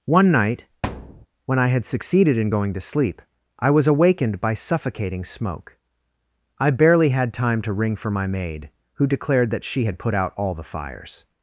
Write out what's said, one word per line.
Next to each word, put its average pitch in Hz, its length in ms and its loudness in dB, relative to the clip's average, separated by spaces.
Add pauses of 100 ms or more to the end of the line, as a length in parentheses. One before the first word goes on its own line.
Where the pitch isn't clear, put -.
One 180 260 4
night, 117 340 0 (800)
when 131 120 2
I 127 100 2
had 127 140 2
succeeded 156 540 2
in 107 140 0
going 101 260 0
to 92 60 -6
sleep, 135 420 -4 (380)
I 135 100 0
was 147 160 4
awakened 147 540 2
by 110 140 0
suffocating 101 720 -4
smoke. - 520 -8 (840)
I 143 120 2
barely 160 400 4
had 127 220 0
time 117 300 0
to 110 100 -4
ring 110 220 -2
for 107 160 -6
my 98 160 -2
maid, 82 440 -6 (240)
who 139 120 2
declared 131 440 0
that - 140 -4
she 127 200 -4
had 98 140 -4
put 113 160 -2
out 95 240 -2
all 98 160 -2
the 80 100 -10
fires. 69 600 -12 (160)